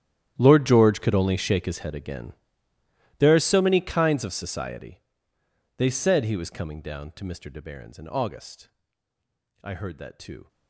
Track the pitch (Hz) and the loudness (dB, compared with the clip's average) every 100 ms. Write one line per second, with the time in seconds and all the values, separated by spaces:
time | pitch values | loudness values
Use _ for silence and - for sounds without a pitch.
0 | _ _ _ - 127 151 131 120 110 104 | _ _ _ 4 8 8 8 6 6 4
1 | - 101 95 92 - 95 92 - 82 73 | 0 2 2 -2 0 -2 -2 -8 -8 -10
2 | 73 67 58 - _ _ _ _ _ _ | -10 -10 -12 -18 _ _ _ _ _ _
3 | _ _ 143 160 - 196 190 185 180 - | _ _ 4 4 4 2 4 2 0 0
4 | 160 143 110 - 87 - 62 60 57 - | 0 0 -4 -8 -10 -8 -10 -10 -16 -20
5 | _ _ _ _ _ _ _ _ 131 127 | _ _ _ _ _ _ _ _ -2 0
6 | 185 175 110 101 85 - 82 76 76 73 | 0 0 0 -4 -6 -10 -10 -10 -12 -12
7 | 73 - 95 85 76 71 78 71 57 - | -12 -12 -10 -10 -14 -16 -14 -16 -16 -18
8 | 80 135 113 64 - - - _ _ _ | -10 -6 -6 -8 -20 -20 -20 _ _ _
9 | _ _ _ _ _ _ 98 90 98 71 | _ _ _ _ _ _ -14 -10 -10 -12
10 | 64 - - 62 - _ | -16 -16 -16 -16 -18 _